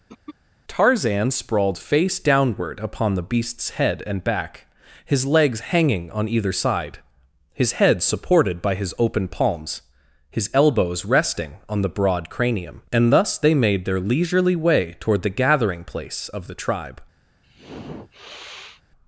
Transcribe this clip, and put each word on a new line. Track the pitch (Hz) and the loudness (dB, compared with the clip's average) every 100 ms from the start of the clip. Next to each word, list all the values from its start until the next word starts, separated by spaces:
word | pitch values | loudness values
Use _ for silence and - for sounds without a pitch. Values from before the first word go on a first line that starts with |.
| _ - - - _ _ - | _ -20 -20 -20 _ _ -12
Tarzan | - 220 240 113 101 117 | 2 4 4 2 2 0
sprawled | - - 107 98 92 | -2 -2 2 2 -2
face | - 147 185 - | 0 2 2 0
downward | 151 139 135 98 85 71 | 2 4 2 0 -6 -6
upon | 107 - 110 | -10 -2 0
the | 95 | 0
beast's | 87 120 113 - - | 0 -2 -2 -8 -10
head | - 131 87 | -2 -2 -2
and | - 98 | -4 -4
back, | 117 101 82 - _ _ - - | -2 -4 -6 -14 _ _ -20 -20
his | - 135 | -2 0
legs | 135 160 147 113 | 4 4 4 0
hanging | - 175 160 95 87 | 0 2 4 2 -2
on | 107 107 | -4 0
either | 113 98 | 0 0
side, | 92 131 95 78 - _ _ _ _ _ | -2 -2 -2 -4 -12 _ _ _ _ _
his | - 123 | -2 -2
head | - 190 98 | 2 2 4
supported | - 104 - 180 107 87 | 0 -4 2 4 4 -2
by | 101 | -2
his | 95 95 - | -2 -4 0
open | 117 - 92 | 0 0 -4
palms, | - 127 82 78 - _ _ _ _ _ | 0 -2 -2 -8 -12 _ _ _ _ _
his | - 101 | -6 0
elbows | 135 151 110 90 87 | 4 4 4 0 -2
resting | 98 135 165 - 78 78 - | 0 0 2 -6 -8 -12 -6
on | 107 | -2
the | 95 | -2
broad | - 95 90 82 | 0 0 0 -4
cranium. | - 123 110 85 - _ | -2 -2 -2 -6 -14 _
And | 120 120 | 2 6
thus | 147 208 - | 4 2 2
they | 151 | 2
made | 151 113 98 | 4 2 2
their | 95 95 | 0 -2
leisurely | 95 139 170 180 180 | 0 0 2 2 2
way | 175 165 143 85 - | 2 2 2 0 -4
toward | - 101 | 0 0
the | 98 | 0
gathering | 101 127 143 110 85 | 0 2 2 2 -2
place | 85 85 73 - - | -8 -8 -8 -12 -10
of | 101 90 | -10 -10
the | 90 | -8
tribe. | - 98 73 64 - _ _ _ _ _ - - - - - - - - - - - - _ _ | -4 -4 -6 -14 -20 _ _ _ _ _ -18 -16 -14 -14 -16 -20 -20 -18 -18 -18 -20 -20 _ _